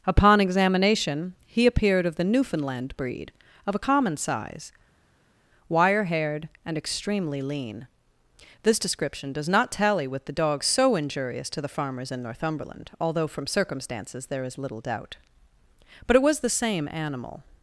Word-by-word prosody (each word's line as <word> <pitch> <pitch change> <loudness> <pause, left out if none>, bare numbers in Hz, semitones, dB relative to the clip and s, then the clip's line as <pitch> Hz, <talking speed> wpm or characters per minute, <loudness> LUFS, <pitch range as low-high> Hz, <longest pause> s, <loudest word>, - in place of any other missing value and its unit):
Upon 205 +3 +8
examination, 185 -3 +3
he 235 +2 +3
appeared 195 -6 +4
of 170 - -3
the 175 - -1
Newfoundland 150 - -1
breed, 130 -3 -7 0.4
of 200 - -1
a 210 - -4
common 270 - +3
size, - - -5 1.0
wire 185 +6 +5
haired, 155 -2 -2 0.2
and 165 -1 -5
extremely 155 -1 -3
lean. 135 -4 -7 0.8
This 220 +1 +5
description 155 -8 -3
does 150 +3 -6
not 200 +7 +4
tally 205 -6 +2
with 135 +1 -8
the 150 - -9
dog 150 -3 0
so 260 -3 +5
injurious 140 -5 -5
to 155 - -5
the 145 - -6
farmers 130 0 -6
in 130 -1 -6
Northumberland, 150 +7 -7
although, 165 -1 0
from 145 -1 -9
circumstances, 130 - -4
there 135 0 -5
is 125 0 -9
little 135 -5 -8
doubt - - -7 0.9
but 240 - +5
it 260 - +8
was 300 0 +4
the 245 - -1
same 205 -11 0
animal. 150 -6 -7
160 Hz, 155 wpm, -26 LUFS, 135-200 Hz, 1.0 s, Upon